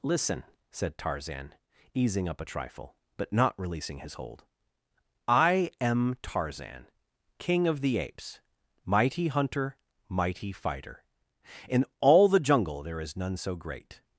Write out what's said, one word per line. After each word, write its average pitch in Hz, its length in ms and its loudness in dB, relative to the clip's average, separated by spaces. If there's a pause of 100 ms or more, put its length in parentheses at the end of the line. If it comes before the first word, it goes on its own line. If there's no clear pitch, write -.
"Listen," 135 400 -2 (280)
said - 260 -6
Tarzan, 71 580 -8 (380)
easing 101 340 0
up 80 140 -6
a 78 40 -6
trifle, 64 500 -10 (220)
but - 140 -4
not 120 280 2
releasing 82 400 -6
his 73 160 -14
hold. 57 280 -14 (840)
"I 165 520 4
am 123 420 2
Tarzan, 69 680 -6 (500)
King 175 300 2
of 151 140 0
the 131 160 2
Apes, - 440 -8 (440)
mighty 120 420 2
hunter, 139 500 -2 (320)
mighty 92 420 -2
fighter. - 540 -8 (640)
In 127 160 2 (160)
all 175 280 8
the 190 120 4
jungle 107 420 0
there 80 180 -6
is 80 160 -8
none 92 200 -4
so 92 200 -6
great. 76 460 -12 (160)